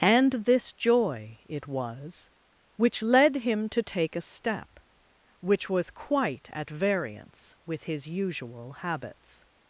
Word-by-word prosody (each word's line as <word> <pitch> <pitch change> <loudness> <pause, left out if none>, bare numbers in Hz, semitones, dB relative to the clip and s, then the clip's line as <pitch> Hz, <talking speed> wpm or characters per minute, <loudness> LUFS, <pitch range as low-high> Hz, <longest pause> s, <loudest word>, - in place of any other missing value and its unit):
And 245 +9 +7
this 245 +1 +2
joy 140 - +1
it 145 -3 -8
was 135 +4 -7 0.4
which 230 0 +3
led 265 +5 +7
him 220 -4 -1
to 235 +2 0
take 170 -6 -2
a 170 - -3
step - - -5 0.6
which 195 +2 +1
was 180 -3 0
quite 270 - -2
at 150 0 -7
variance 155 - -3
with 160 -2 -6
his 155 -3 -5
usual 135 -9 -6
habits. 165 -3 -7
180 Hz, 130 wpm, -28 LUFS, 145-230 Hz, 0.6 s, And